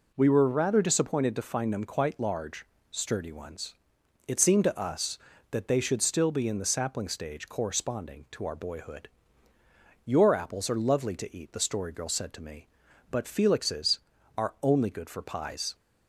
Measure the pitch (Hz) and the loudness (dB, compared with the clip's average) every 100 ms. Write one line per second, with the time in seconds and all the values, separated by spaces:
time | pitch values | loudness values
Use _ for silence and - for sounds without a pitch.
0 | _ - 139 139 135 135 175 220 180 - | _ 4 6 8 6 4 4 4 4 2
1 | 143 151 131 110 - 123 113 101 107 - | 2 2 2 0 -4 -2 0 -2 -2 0
2 | 143 - 110 85 78 - - _ _ - | 0 0 -2 -2 -6 -12 -18 _ _ -10
3 | - 104 85 76 73 78 - _ _ _ | -2 -2 -4 -12 -14 -12 -14 _ _ _
4 | _ _ - 127 - 202 185 - 92 78 | _ _ -6 2 6 6 4 0 -6 -4
5 | - - - - _ 113 - 127 - 120 | -6 -8 -16 -20 _ -6 0 0 2 0
6 | - - 160 143 117 104 95 - 131 - | 0 2 2 0 -2 -2 -2 -2 -2 -4
7 | 98 - 80 76 - - 107 - - 120 | -6 -6 -8 -10 -8 -4 -2 -2 -4 -6
8 | 78 71 - - 87 78 90 82 - 71 | -10 -14 -18 -8 -8 -6 -8 -8 -10 -14
9 | - _ _ _ _ _ _ _ _ _ | -16 _ _ _ _ _ _ _ _ _
10 | - 135 208 113 - 98 98 113 117 139 | 2 6 6 4 -2 -6 -2 0 2 2
11 | 117 87 107 90 78 107 - 107 87 82 | 0 -6 -8 -10 -12 -4 -4 -2 -6 -8
12 | 82 - 87 - 78 76 _ _ _ _ | -6 -6 -6 -10 -14 -16 _ _ _ _
13 | _ 123 - - 208 160 - 76 - - | _ -4 -2 2 2 2 0 -2 0 -2
14 | _ _ _ - 110 _ 139 143 110 87 | _ _ _ -4 -4 _ 4 4 2 -2
15 | 82 - - 85 73 - - - _ _ | -10 -10 -8 -8 -8 -8 -8 -10 _ _